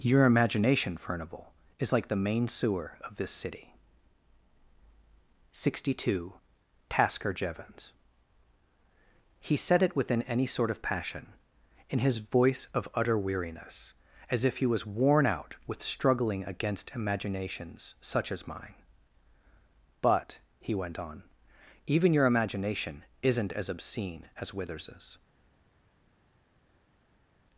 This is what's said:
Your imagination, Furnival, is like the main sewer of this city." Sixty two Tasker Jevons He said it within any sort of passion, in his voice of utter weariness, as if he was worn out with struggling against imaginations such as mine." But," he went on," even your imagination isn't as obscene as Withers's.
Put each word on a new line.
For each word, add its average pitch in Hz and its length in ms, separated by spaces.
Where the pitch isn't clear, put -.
Your 135 220
imagination, 117 720
Furnival, - 540
is - 160
like 117 140
the - 80
main 107 320
sewer 98 540
of - 160
this 95 120
city." - 460
Sixty - 520
two 95 300
Tasker - 440
Jevons - 580
He - 160
said 180 280
it 180 120
within 120 280
any 127 240
sort 113 240
of - 100
passion, - 520
in 135 80
his 127 180
voice 127 560
of - 220
utter 113 200
weariness, 92 760
as 120 140
if 127 140
he 131 80
was 113 200
worn 135 400
out 85 300
with - 140
struggling 120 640
against 101 500
imaginations 98 1040
such - 320
as 95 160
mine." - 280
But," - 340
he - 160
went 87 240
on," 82 240
even 165 260
your 143 140
imagination 104 760
isn't 120 300
as 98 180
obscene 87 680
as - 160
Withers's. 85 640